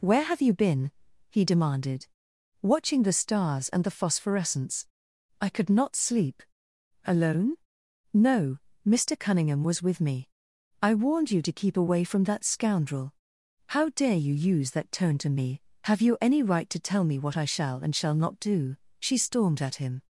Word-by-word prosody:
"Where 215 +9 +4
have 335 -1 -2
you 255 -4 +5
been?" 160 -10 +1 0.4
he 205 -4 +2
demanded. 140 -6 0 0.6
"Watching 285 +3 +3
the 190 -3 +2
stars 155 - 0
and 180 -1 0
the 200 - -3
phosphorescence. 170 -5 -1 0.5
I 205 - -1
could 205 +3 -3
not 245 +8 +3
sleep." 205 - 0 0.6
"Alone?" 175 - +1 0.5
"No. 210 - +4 0.3
Mister 240 +8 +3
Cunningham 160 - 0
was 170 +1 -1
with 180 -1 -1
me." 135 -4 -2 0.5
"I 210 +2 +4
warned 300 +8 +1
you 180 -6 +1
to 170 - -1
keep 195 +1 -2
away 175 -1 +2
from 190 +3 +1
that 210 +2 -2
scoundrel!" 145 - -1 0.5
"How 305 +2 +1
dare 265 -7 +1
you 145 -3 0
use 150 -3 +1
that 155 +2 -5
tone 165 -6 0
to 150 - -3
me? 135 +1 -2 0.2
Have 215 0 +1
you 235 0 +4
any 265 +6 +4
right 175 -9 0
to 175 - -3
tell 190 +3 0
me 150 -5 0
what 145 +2 -4
I 155 - 0
shall 135 -3 -2
and 150 0 -2
shall 155 -1 +1
not 165 +5 -1
do?" 155 -11 -2 0.2
she 260 - +1
stormed 215 - +1
at 135 -1 -3
him. 130 -2 -6
180 Hz, 170 wpm, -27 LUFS, 145-215 Hz, 0.6 s, you